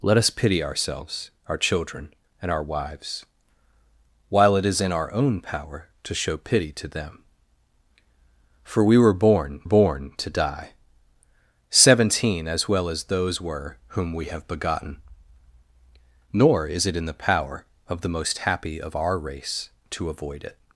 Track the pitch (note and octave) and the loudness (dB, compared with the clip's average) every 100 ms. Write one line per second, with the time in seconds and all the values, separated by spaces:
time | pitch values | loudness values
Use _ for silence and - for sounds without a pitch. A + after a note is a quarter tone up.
0 | G2 A2+ - - A2+ F2+ D2 - - C#2 | 4 4 2 0 0 0 -2 -4 -4 -6
1 | - - - _ - D#2+ - F#2 D#2+ - | -10 -12 -14 _ -8 -4 0 -2 -2 -10
2 | D2+ _ _ _ F2+ D#2+ D2+ D2+ C#2+ D2 | -16 _ _ _ -4 -4 -2 -6 -6 -10
3 | - - - _ _ _ _ _ _ _ | -12 -12 -14 _ _ _ _ _ _ _
4 | _ _ _ G2+ G#2 G2 G2 F#2 F#2+ E2+ | _ _ _ 6 6 6 2 0 0 -2
5 | D#2 G#2+ C#3 F#2+ - D2+ D2 C#2+ - _ | -2 0 0 -2 -6 -10 -8 -14 -16 _
6 | - G2 - D#2 - A#2 D#2 - D#2+ - | -8 -4 -4 -4 0 0 0 -8 -10 -10
7 | D2 - _ _ _ _ _ _ _ _ | -10 -16 _ _ _ _ _ _ _ _
8 | _ _ _ _ _ _ - - G#2+ A#2+ | _ _ _ _ _ _ -4 2 6 8
9 | A#2 F#2 G#2+ G2+ C#2 C#2+ - G#2+ G2 C#2 | 6 6 4 4 0 -10 4 6 6 2
10 | C#2 - - D#2+ D2 C#2 - _ _ _ | -8 -10 -6 -2 -2 -4 -16 _ _ _
11 | _ _ _ _ _ _ _ - - A#2+ | _ _ _ _ _ _ _ 6 8 8
12 | G#2+ - A#2+ F2 D#2+ E2 - F#2+ F2 D#2+ | 4 2 -2 -2 -4 -4 0 0 0 -6
13 | - F#2 F2+ E2+ F2 D2 D2 - _ - | -4 -2 -2 -4 -6 -8 -10 -16 _ -6
14 | E2+ E2 D#2+ E2 - D#2+ E2 D#2+ D#2 D2 | -4 -6 -8 -10 -8 -6 -4 -4 -6 -14
15 | - - - - - _ _ _ _ _ | -18 -20 -20 -20 -20 _ _ _ _ _
16 | _ _ _ G#2 D3 G#2 D2+ E2+ G2 E2+ | _ _ _ 4 4 4 -2 -2 -2 -2
17 | D#2+ D#2 - F2+ C#2 C#2+ _ _ - E2+ | -6 -4 0 0 0 -10 _ _ -10 -6
18 | F2+ E2 D#2 - - F2+ E2 D#2 D2+ D2+ | -4 -4 -4 -4 -2 -4 -6 -8 -8 -4
19 | E2+ F#2 D2+ C#2 - - - _ _ - | -2 -4 -6 -12 -10 -12 -12 _ _ -8
20 | E2+ D2+ D2 C#2+ - - _ | -8 -6 -10 -10 -14 -16 _